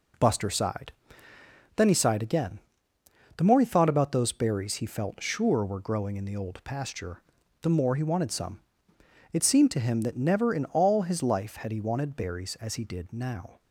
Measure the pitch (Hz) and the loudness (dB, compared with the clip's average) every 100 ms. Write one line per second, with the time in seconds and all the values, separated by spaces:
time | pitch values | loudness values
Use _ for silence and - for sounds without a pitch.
0 | _ _ 117 - 101 - 101 - - - | _ _ 2 2 -4 -2 -4 -6 -16 -20
1 | _ - - - - - _ - 214 175 | _ -20 -20 -20 -20 -20 _ 2 4 4
2 | 123 107 110 165 110 101 _ _ _ _ | 4 2 2 0 -2 -8 _ _ _ _
3 | _ _ _ - 175 262 233 175 160 147 | _ _ _ 2 6 6 6 4 4 4
4 | 139 131 120 - 113 101 101 - 110 - | 2 2 0 0 0 0 -4 -6 -6 -4
5 | 101 - - - 226 135 98 98 95 107 | -6 -8 -8 -2 2 2 0 -4 -2 -2
6 | 101 101 98 101 95 90 - 139 123 - | -2 -6 -6 -6 -6 -10 -10 -8 -8 -10
7 | 92 85 _ _ _ _ 160 165 127 135 | -12 -14 _ _ _ _ 0 2 2 0
8 | 156 175 135 - 90 95 _ _ _ _ | 0 -2 -2 -4 -8 -10 _ _ _ _
9 | _ _ _ 165 - 277 285 147 117 113 | _ _ _ 0 4 6 4 2 0 0
10 | 117 - 143 202 233 170 131 160 190 214 | -2 0 0 2 0 -2 -2 2 4 2
11 | 175 175 127 98 107 - 113 110 107 120 | 0 -2 0 0 -2 -10 -8 -4 -2 -2
12 | 147 139 90 87 92 - 110 - 110 90 | -4 -6 -6 -6 -10 -10 -8 -8 -6 -8
13 | 87 113 127 110 - - _ | -8 -8 -8 -8 -12 -20 _